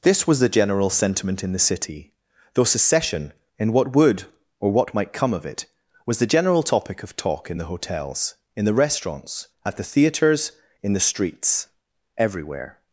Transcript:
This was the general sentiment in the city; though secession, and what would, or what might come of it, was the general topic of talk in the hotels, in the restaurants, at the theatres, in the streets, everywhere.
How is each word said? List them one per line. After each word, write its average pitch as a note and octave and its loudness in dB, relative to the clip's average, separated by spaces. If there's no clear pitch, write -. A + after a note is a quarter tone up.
This F#3+ 4
was D3+ 4
the B2 4
general G2 2
sentiment F#2+ 0
in F#2 -4
the F#2 -4
city; - -2
though B2+ 4
secession, A2+ 0
and A2 0
what B2+ 2
would, C3+ 4
or G2+ 0
what A#2 0
might G2+ -2
come B2+ -2
of D#2 -6
it, - -10
was A#2+ -2
the A#2+ 2
general E3 2
topic - -2
of - -16
talk - -6
in D#2+ -6
the E2 -8
hotels, D#2+ -8
in G#2 -2
the G#2+ 2
restaurants, A2+ -2
at G#2 -4
the G2+ -8
theatres, D3+ 2
in G2+ 0
the G2 2
streets, - -2
everywhere. D2+ -4